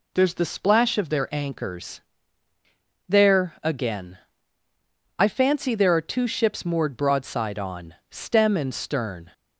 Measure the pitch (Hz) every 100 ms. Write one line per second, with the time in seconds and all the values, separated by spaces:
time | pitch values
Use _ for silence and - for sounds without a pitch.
0 | _ - 185 - 170 - 196 214 240 -
1 | 156 147 135 147 143 131 104 87 - -
2 | _ _ _ _ _ _ _ _ _ _
3 | - 202 202 190 180 - 165 135 120 101
4 | 90 92 _ _ _ _ _ _ _ _
5 | _ - 208 - 262 294 269 214 190 165
6 | - - 247 - 214 - 175 165 151 120
7 | 143 139 - 127 110 101 95 87 82 -
8 | _ - - 220 220 190 135 - - 135
9 | 110 87 85 _ _